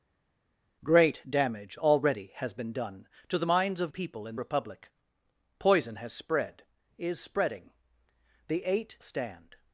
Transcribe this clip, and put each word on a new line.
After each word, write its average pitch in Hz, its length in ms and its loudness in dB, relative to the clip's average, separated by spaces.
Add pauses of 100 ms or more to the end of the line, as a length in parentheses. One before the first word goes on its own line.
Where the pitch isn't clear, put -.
(840)
"Great 156 460 4
damage 120 480 -2
already 139 580 4
has 113 180 -6
been 113 180 -8
done 104 360 -8 (200)
to 185 100 -2
the 160 80 0
minds 180 360 0
of 160 120 -4
people 143 380 -10
in 113 120 -8
Republic; 123 560 -6 (680)
poison 135 380 2
has 117 160 -10
spread; 131 500 -4 (340)
is 175 220 -4
spreading. 123 540 -4 (760)
The 165 160 -2
Eight 214 400 -4
Stand. 98 540 -8 (160)